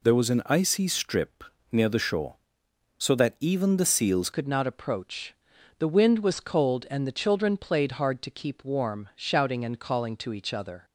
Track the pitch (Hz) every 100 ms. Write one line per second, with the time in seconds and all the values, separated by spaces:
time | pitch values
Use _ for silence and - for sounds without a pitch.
0 | 117 120 117 120 - 151 190 - - -
1 | - 98 76 _ - _ _ 113 110 110
2 | - 85 69 - _ _ _ _ _ _
3 | - 127 117 _ 156 185 196 185 175 -
4 | 104 90 90 - 139 139 131 - - 104
5 | - - - _ _ _ - _ 160 180
6 | 226 226 202 - - 170 135 127 - 139
7 | 135 - 208 202 208 202 - 160 139 127
8 | 139 131 - - 147 - 135 139 117 104
9 | 101 - - 156 135 123 117 120 - 127
10 | 117 110 123 104 - 107 95 87 _